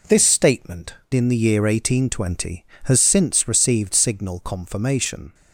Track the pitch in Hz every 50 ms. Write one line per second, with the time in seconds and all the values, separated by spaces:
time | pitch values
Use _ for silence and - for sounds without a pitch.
0 | _ - 208 214 - - - - - 156 123 - - - 92 85 82 - - -
1 | _ _ 135 127 120 123 123 117 113 110 107 104 104 107 107 113 - - 127 127
2 | 131 120 - - 101 87 87 - - 87 85 - _ _ - - - - 131 123
3 | - - - 196 175 120 - - - - 110 - - 131 120 110 104 92 - -
4 | - 127 107 95 104 92 90 90 _ - - 92 87 - - 98 110 131 139 127
5 | - - - - - 69 _ _ _ _